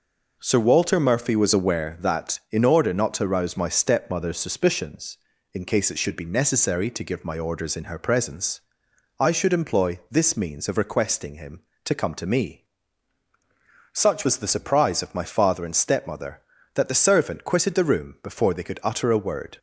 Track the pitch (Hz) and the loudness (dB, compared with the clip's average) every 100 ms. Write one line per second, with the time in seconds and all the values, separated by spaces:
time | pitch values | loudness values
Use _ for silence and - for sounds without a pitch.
0 | _ _ _ _ - 127 110 147 170 185 | _ _ _ _ 0 2 6 4 4 2
1 | 135 120 - 110 104 101 92 85 78 82 | 2 2 2 2 4 4 2 0 -4 -4
2 | 92 82 - - _ 110 123 160 113 90 | -2 -2 -4 -10 _ 2 4 4 2 0
3 | 107 - 98 92 87 - 87 - - 117 | 0 0 0 0 -2 -2 -2 0 2 0
4 | - 90 82 80 - - 180 - 76 76 | 0 -4 -4 -6 -8 0 0 0 -8 -10
5 | - - _ _ _ 95 90 107 98 80 | -16 -16 _ _ _ -10 0 0 0 -4
6 | - 87 85 107 143 190 - 90 110 - | -4 -4 -4 -2 0 0 0 0 -2 -6
7 | 87 87 85 80 82 82 80 85 80 85 | -6 -6 -6 -6 -4 -4 -6 -6 -8 -6
8 | - 123 117 73 - - _ _ _ _ | 0 0 0 -6 -8 -8 _ _ _ _
9 | _ _ 139 170 190 175 160 104 90 87 | _ _ 0 2 0 0 2 2 2 -2
10 | _ 147 160 - 87 73 - 98 101 - | _ 0 2 0 -4 -4 -4 -2 0 0
11 | 107 - 73 73 73 78 _ _ - 147 | 0 -4 -6 -12 -14 -16 _ _ -6 -2
12 | 92 80 90 127 87 - _ _ _ _ | -2 -4 -2 0 -2 -8 _ _ _ _
13 | _ _ _ _ _ _ _ _ _ - | _ _ _ _ _ _ _ _ _ 2
14 | 214 175 135 - 104 101 - 139 127 87 | 2 4 -2 0 -2 -4 2 2 2 0
15 | - 90 85 - 98 90 85 82 - 139 | -4 -6 -4 2 2 2 -2 -2 0 0
16 | - 73 69 - _ _ _ - - 127 | -2 -8 -10 -12 _ _ _ -2 0 2
17 | - 196 - - - 175 196 180 165 92 | 4 4 2 -6 -2 0 2 0 2 2
18 | 71 73 98 - 107 85 90 92 110 117 | 0 -12 -14 0 0 0 -6 -4 -4 0
19 | 123 110 98 73 - - | 2 2 0 -6 -8 -14